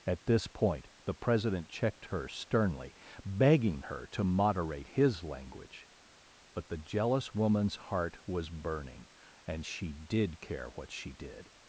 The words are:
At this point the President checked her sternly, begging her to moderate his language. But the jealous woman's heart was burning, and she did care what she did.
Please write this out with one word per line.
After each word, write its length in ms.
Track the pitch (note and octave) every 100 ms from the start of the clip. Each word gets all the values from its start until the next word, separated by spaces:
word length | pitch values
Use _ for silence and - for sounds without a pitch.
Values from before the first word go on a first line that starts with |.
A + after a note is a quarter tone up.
At 200 | - F2+
this 220 | - A#2 -
point 420 | - G#2 D2 - -
the 80 | -
President 560 | F2+ - A#2 A2 F#2 D#2+
checked 360 | - A2 -
her 220 | - F2+ C2+
sternly, 680 | - - A#2 G#2 C#2 C2 - - -
begging 580 | G2+ G2 C3 D#3 A2+ C#2+
her 240 | - C#2 -
to 120 | -
moderate 640 | F#2+ F#2 G#2 F#2 D#2+ D2 -
his 360 | - C#3 F2+
language. 640 | D#2+ C2 C2 C2 - - - - - - - - -
But 160 | - -
the 80 | E2+
jealous 560 | D2+ G#2 A#2 C3+ -
woman's 420 | G#2 A2 G#2 G2+
heart 420 | - - F#2+ E2+ - -
was 220 | F2+ D#2+
burning, 600 | E2 D#2+ D#2 C2+ B1 - - - - -
and 180 | D#2+
she 300 | D#2 - E2+
did 460 | D2 D#2+ A2 G2 D#2
care 300 | - D2 A#1+
what 220 | - D2
she 200 | - -
did. 380 | C2 C2+ - - -